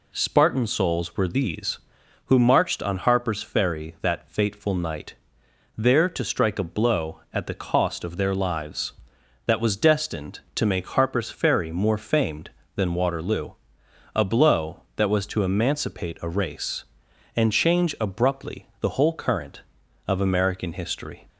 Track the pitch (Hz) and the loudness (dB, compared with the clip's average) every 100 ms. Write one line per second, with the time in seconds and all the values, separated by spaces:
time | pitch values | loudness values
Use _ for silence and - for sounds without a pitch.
0 | _ - - - 156 131 117 - 90 85 | _ -8 0 4 4 2 -2 0 0 0
1 | 87 - 92 117 113 - - - _ _ | -2 -2 0 0 -2 -4 -8 -10 _ _
2 | _ _ _ 131 120 139 180 - - 92 | _ _ _ 4 6 6 2 -4 -2 0
3 | - 120 120 104 - 113 92 78 80 - | 2 2 0 -6 -2 0 0 -2 -8 -4
4 | 90 85 _ - 104 - 104 92 85 78 | -2 -2 _ 0 0 0 -2 -2 -2 -4
5 | - - _ _ _ _ _ - 117 139 | -10 -20 _ _ _ _ _ 0 4 4
6 | 175 - 117 - 110 101 85 - 117 95 | 2 -2 -6 0 0 0 -4 0 2 0
7 | 80 80 _ 110 - - - 143 92 - | -2 -10 _ -6 -6 -10 -2 0 0 -4
8 | 87 85 98 95 92 80 76 - - - | -8 -2 -2 0 -2 -4 -6 -8 -10 -12
9 | - _ _ _ - 107 113 95 156 151 | -20 _ _ _ -2 0 0 2 4 2
10 | - 82 73 - _ - 107 92 - - | -2 -8 -8 -12 _ -2 0 0 0 0
11 | 131 127 - - 160 123 80 80 107 104 | 0 -2 -6 -2 0 2 0 0 0 0
12 | - 151 98 76 82 _ _ - 92 87 | 0 0 0 -4 -14 _ _ -2 0 0
13 | 90 85 87 95 - - _ _ _ _ | 0 -2 -2 -2 -4 -14 _ _ _ _
14 | - 107 98 117 151 95 78 85 _ - | -6 -2 0 4 4 4 -2 -10 _ -2
15 | 104 104 - 110 92 101 120 147 - - | 2 2 0 0 0 2 0 -2 -6 -6
16 | 85 82 85 90 82 69 - - - _ | -8 -6 -4 -2 -2 -4 -8 -10 -14 _
17 | _ _ _ - 113 - 165 175 175 - | _ _ _ 0 2 2 2 2 2 0
18 | 104 - 127 139 - - - _ 98 - | -6 2 0 0 -10 -12 -16 _ -2 2
19 | 156 160 - 95 71 - - _ _ _ | 0 0 -2 -2 -4 -14 -20 _ _ _
20 | - 95 95 92 92 90 87 82 87 - | -4 0 2 2 0 0 -6 -6 -8 -8
21 | 82 - - | -10 -14 -20